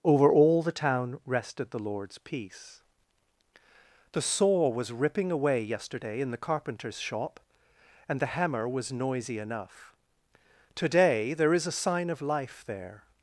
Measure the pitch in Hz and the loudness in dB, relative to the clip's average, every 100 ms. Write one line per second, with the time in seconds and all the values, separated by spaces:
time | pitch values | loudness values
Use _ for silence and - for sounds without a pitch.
0 | 175 143 139 147 156 165 165 - 151 127 | 4 6 8 8 8 6 0 -2 0 0
1 | 123 127 - 123 - - 120 120 104 101 | -2 -8 -4 -4 -4 -10 -8 -6 -6 -6
2 | 98 - - 143 98 - - - _ _ | -8 -14 -10 -10 -10 -16 -20 -20 _ _
3 | _ _ _ _ _ _ _ - _ _ | _ _ _ _ _ _ _ -20 _ _
4 | _ - - - 196 190 147 117 113 120 | _ -4 -2 2 4 6 2 0 -6 -2
5 | 147 - 185 160 143 127 107 107 - 123 | -2 0 -2 0 2 0 -2 -6 -6 -10
6 | 113 113 135 117 - 156 - 110 120 - | -8 -6 -6 -6 -4 -4 -4 -10 -10 -10
7 | - 110 139 - _ _ _ _ _ _ | -8 -6 -6 -10 _ _ _ _ _ _
8 | - 135 135 - 175 123 117 131 123 127 | -8 -4 -4 -2 -2 0 -2 -4 -4 -4
9 | 131 127 117 110 107 117 92 - - _ | -2 -2 -4 -8 -6 -8 -8 -16 -20 _
10 | _ _ _ _ _ _ _ - 123 170 | _ _ _ _ _ _ _ -6 2 6
11 | 180 113 113 156 156 170 170 - 190 175 | 6 4 -2 2 2 2 0 -4 -2 -2
12 | 175 147 143 151 131 - - 98 92 104 | -2 -4 -4 -4 -6 -14 -10 -10 -10 -16
13 | _ _ | _ _